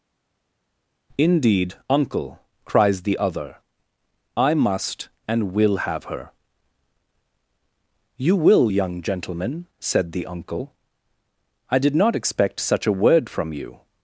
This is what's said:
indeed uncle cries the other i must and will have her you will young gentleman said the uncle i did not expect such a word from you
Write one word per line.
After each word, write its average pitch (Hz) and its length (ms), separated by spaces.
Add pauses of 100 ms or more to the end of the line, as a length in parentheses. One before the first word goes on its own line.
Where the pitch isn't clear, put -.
(1160)
indeed 120 580 (140)
uncle 117 540 (220)
cries 101 360
the 98 160
other 80 400 (800)
i 135 160
must 110 560 (180)
and 107 280
will 104 240
have 82 260
her - 280 (1800)
you 156 180
will 160 380
young 90 320
gentleman 98 640 (120)
said 85 340
the 87 120
uncle 90 480 (960)
i - 80
did 135 180
not 196 200
expect - 440
such - 280
a 98 120
word 131 300
from 80 240
you 67 280 (220)